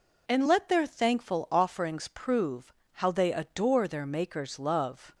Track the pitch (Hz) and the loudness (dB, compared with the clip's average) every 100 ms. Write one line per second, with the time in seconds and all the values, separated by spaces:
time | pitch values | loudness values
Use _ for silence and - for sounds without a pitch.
0 | _ _ - 254 277 370 - 349 294 - | _ _ -2 0 4 2 4 0 0 0
1 | 233 240 - 175 - 165 180 - 165 156 | 0 0 -2 -4 2 2 2 0 -4 -4
2 | - - - 247 165 123 - _ _ - | -10 -10 -2 0 0 -4 -12 _ _ -2
3 | 185 185 180 160 160 - 226 262 185 151 | 0 2 0 0 -6 -2 2 2 0 -4
4 | 139 147 180 156 135 - 139 165 131 131 | -4 -4 -4 -6 -8 -6 -2 0 -2 -6
5 | - - | -20 -20